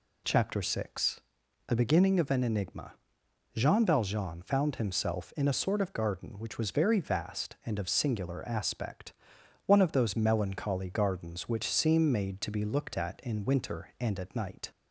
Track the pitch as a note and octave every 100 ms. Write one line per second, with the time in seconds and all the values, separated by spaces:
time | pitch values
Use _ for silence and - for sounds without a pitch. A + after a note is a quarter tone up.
0 | _ _ - C3 G#2+ G#2 - G2+ - -
1 | - - _ _ _ _ - A#2 A2+ E3
2 | F#3+ F#3+ C#3+ C3 B2 G#2+ F#2 - - -
3 | _ _ _ _ _ - C3 G#3 G3+ C#3+
4 | G2 G#2 F2+ E2 - C3+ D3 - G#2 -
5 | F#2 F2 - - C#3+ B2+ - G3+ F#3+ -
6 | A2 F#2 - G2 A2+ - G#2+ - F#3+ A3
7 | - F2+ E2+ - - - - G#2 F#2 -
8 | D3 G#2+ F2 F2 - A2+ - - - -
9 | - _ - - - _ - G3+ F#3 C#3
10 | A2+ A#2 A2 A2 G2+ F#2+ G#2+ F#2 F#2 F#2
11 | G2+ F#2 E2+ E2+ - A2+ - - D#3 D#3+
12 | D#3 A2+ G2 G2 - G#2+ G#2+ C3+ - -
13 | E2+ - B2 G#2+ G2+ C3+ - E2 - _
14 | A#2 F#2+ F2+ A#2 G2 - - _ _